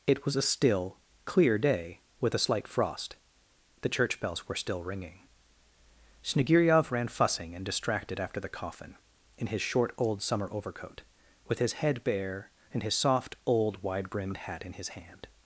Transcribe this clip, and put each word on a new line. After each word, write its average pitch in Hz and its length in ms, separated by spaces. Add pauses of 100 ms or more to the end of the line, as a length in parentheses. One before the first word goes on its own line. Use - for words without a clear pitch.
It 139 180
was 139 100
a 135 60
still, 95 580 (260)
clear 123 340
day, 95 420 (180)
with 117 140
a 113 60
slight 110 280
frost. - 500 (640)
The 131 80
church - 300
bells 87 280
were 95 80
still 90 280
ringing. 92 440 (960)
Snegiryov 160 640
ran 120 180
fussing 87 460
and 90 100
distracted 98 560
after 95 200
the 95 100
coffin, - 460 (420)
in 117 100
his 104 140
short - 380
old 110 240
summer 101 280
overcoat, - 520 (440)
with - 120
his 120 140
head 147 300
bare 98 480 (220)
and 117 80
his 104 140
soft, 131 400 (100)
old, 110 380
wide 95 200
brimmed 98 340
hat 92 260
in 90 100
his - 160
hand. 90 380 (180)